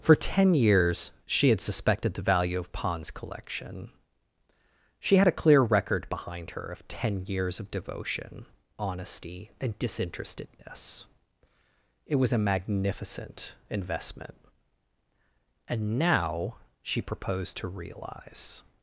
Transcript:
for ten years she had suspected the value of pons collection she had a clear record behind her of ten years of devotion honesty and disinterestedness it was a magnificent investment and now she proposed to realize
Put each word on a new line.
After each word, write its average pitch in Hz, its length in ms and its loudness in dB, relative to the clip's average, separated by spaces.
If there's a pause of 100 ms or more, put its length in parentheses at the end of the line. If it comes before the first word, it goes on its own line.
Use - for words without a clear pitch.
for 160 140 8
ten 190 400 4
years 95 560 4 (140)
she - 240 2
had 110 100 4
suspected - 560 2
the 101 60 -6
value 90 360 2
of 90 140 -6
pons 85 400 -2
collection - 800 -10 (1080)
she - 160 4
had 190 100 6
a 175 60 4
clear 147 280 6
record 104 480 2
behind 87 420 -8
her 90 200 -10
of - 160 -12
ten 101 380 -2
years 95 340 -2
of 101 100 -8
devotion - 760 -6 (340)
honesty 92 800 -6
and 120 180 -4
disinterestedness - 1300 -4 (1000)
it 151 100 -2
was 131 160 2
a 117 80 2
magnificent 98 1160 -2 (140)
investment - 680 -4 (1300)
and 110 320 -2
now 92 580 0 (240)
she - 200 -4
proposed - 560 -4
to - 100 -4
realize - 960 -8 (200)